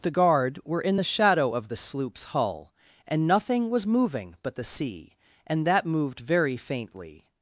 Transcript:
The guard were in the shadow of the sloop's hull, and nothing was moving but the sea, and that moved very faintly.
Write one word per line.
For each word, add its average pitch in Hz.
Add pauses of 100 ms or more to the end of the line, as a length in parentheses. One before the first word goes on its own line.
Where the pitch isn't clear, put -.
The 170
guard 147
were 165
in 196
the 190
shadow 165
of 117
the 113
sloop's 135
hull, 98 (340)
and 156
nothing 226
was 226
moving 143
but 131
the 127
sea, 104 (300)
and 160
that 190
moved 156
very 139
faintly. 95 (120)